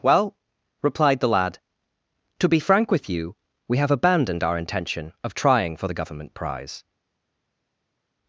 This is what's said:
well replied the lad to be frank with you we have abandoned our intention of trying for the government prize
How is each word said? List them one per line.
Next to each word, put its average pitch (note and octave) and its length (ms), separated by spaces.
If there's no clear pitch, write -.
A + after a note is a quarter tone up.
well F3 300
replied C#3+ 380
the B2+ 100
lad F#2 300
to F3 100
be D#3+ 100
frank G3+ 320
with D#3 200
you E2+ 260
we B2 80
have C#3 140
abandoned C3+ 520
our E2+ 140
intention E2 560
of A#2 120
trying G#2+ 420
for F#2 140
the F2+ 60
government D2+ 400
prize C#2 500